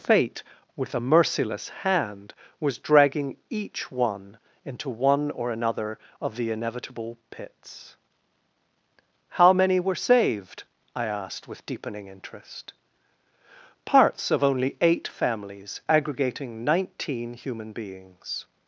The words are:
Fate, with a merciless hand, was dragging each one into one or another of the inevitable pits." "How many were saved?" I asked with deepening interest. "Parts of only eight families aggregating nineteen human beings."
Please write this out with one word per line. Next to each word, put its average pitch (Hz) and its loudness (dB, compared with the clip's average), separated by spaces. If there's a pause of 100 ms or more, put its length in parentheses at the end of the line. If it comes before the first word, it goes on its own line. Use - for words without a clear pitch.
Fate, 160 2 (340)
with 143 -4
a 127 0
merciless 123 2 (140)
hand, 104 -2 (280)
was 139 -2
dragging 143 4 (120)
each - -6
one 101 -2 (280)
into 131 -8
one 139 2
or 120 -4
another 113 -2 (220)
of 117 -6
the 117 -2
inevitable 113 -6 (140)
pits." - -16 (1400)
"How 180 8
many 185 4
were 180 0
saved?" 147 0 (320)
I 120 -2
asked 101 -6
with 113 -12
deepening 104 -8
interest. - -16 (1120)
"Parts - 4
of 139 2
only 135 2
eight 170 2
families 101 -6
aggregating 131 -2
nineteen 139 -2
human 113 -8
beings." 95 -10 (220)